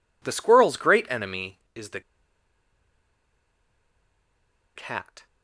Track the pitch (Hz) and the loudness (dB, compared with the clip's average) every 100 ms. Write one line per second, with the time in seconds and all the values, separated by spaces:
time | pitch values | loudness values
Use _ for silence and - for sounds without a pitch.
0 | _ _ - - - 240 196 - 156 214 | _ _ -10 -6 4 6 6 2 2 2
1 | - 123 98 92 95 - _ - 104 95 | 0 -6 -6 -8 -12 -16 _ -18 -14 -14
2 | _ _ _ _ _ _ _ _ _ _ | _ _ _ _ _ _ _ _ _ _
3 | _ _ _ _ _ _ _ _ _ _ | _ _ _ _ _ _ _ _ _ _
4 | _ _ _ _ _ _ _ - - 117 | _ _ _ _ _ _ _ -20 -10 -10
5 | - - _ _ | -10 -20 _ _